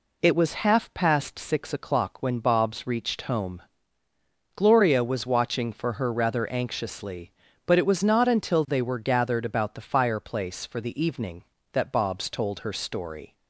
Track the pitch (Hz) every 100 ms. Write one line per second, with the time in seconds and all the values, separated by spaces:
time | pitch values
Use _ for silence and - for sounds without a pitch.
0 | _ _ 175 151 165 - 208 226 - -
1 | 175 147 - - - 156 - 139 - 131
2 | - - 131 123 123 113 113 113 - 117
3 | - - - 120 92 90 _ _ _ _
4 | _ _ _ _ _ - 202 226 190 127
5 | 120 127 127 120 120 - 117 107 120 107
6 | 127 113 117 117 113 123 123 - 113 -
7 | 101 90 85 _ _ _ - 175 170 190
8 | 208 220 247 233 - 165 151 135 123 123
9 | 110 123 120 117 117 117 107 - - 135
10 | 123 110 - 110 92 - - 120 117 131
11 | 165 143 101 85 _ _ _ 135 - 123
12 | 98 92 - - 104 101 110 - - 107
13 | 85 78 - _